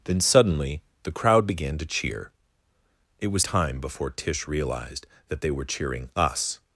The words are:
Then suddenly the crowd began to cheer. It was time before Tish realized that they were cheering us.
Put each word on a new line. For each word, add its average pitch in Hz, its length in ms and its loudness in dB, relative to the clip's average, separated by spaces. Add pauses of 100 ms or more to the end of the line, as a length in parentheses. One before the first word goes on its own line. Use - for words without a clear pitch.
Then 92 140 2
suddenly 78 640 4 (220)
the - 80 -6
crowd 113 340 4
began 78 320 -2
to 78 80 -6
cheer. 53 460 -6 (880)
It 104 80 -4
was 98 160 0
time 71 400 0
before 65 300 -6
Tish - 360 -6
realized 62 600 -4 (220)
that 78 120 -6
they 78 100 -2
were 67 140 -4
cheering 64 500 -6
us. - 460 0 (140)